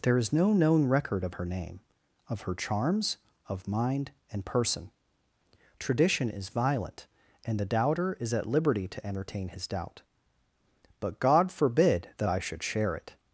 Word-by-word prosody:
There 125 Hz, 0 st, +5 dB
is 120 Hz, +2 st, 0 dB
no 180 Hz, +7 st, +5 dB
known 160 Hz, -6 st, +6 dB
record 130 Hz, -8 st, +1 dB
of 90 Hz, -1 st, -4 dB
her 90 Hz, -, -6 dB
name; 90 Hz, -1 st, -7 dB, 0.5 s
of -, -, -5 dB
her 90 Hz, -, -4 dB
charms 145 Hz, -, 0 dB, 0.3 s
of 95 Hz, -1 st, -7 dB
mind 125 Hz, +7 st, -1 dB, 0.2 s
and 100 Hz, -4 st, -6 dB
person 120 Hz, +4 st, 0 dB, 0.9 s
tradition 140 Hz, -2 st, +3 dB
is 100 Hz, -2 st, -8 dB
violent 130 Hz, +3 st, -2 dB, 0.4 s
and 110 Hz, -2 st, -2 dB
the 100 Hz, -, -1 dB
doubter 150 Hz, -, +1 dB
is 120 Hz, 0 st, -3 dB
at 115 Hz, -, 0 dB
liberty 140 Hz, -, +2 dB
to 100 Hz, -, -11 dB
entertain 95 Hz, -1 st, -6 dB
his 90 Hz, +1 st, -7 dB
doubt; -, -, -8 dB, 1.0 s
but -, -, -5 dB
God 160 Hz, +8 st, +6 dB
forbid 140 Hz, -9 st, +3 dB
that -, -, 0 dB
I -, -, 0 dB
should -, -, -6 dB
share 110 Hz, -4 st, 0 dB
it! -, -, -11 dB
120 Hz, 160 wpm, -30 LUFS, 100-145 Hz, 1.0 s, known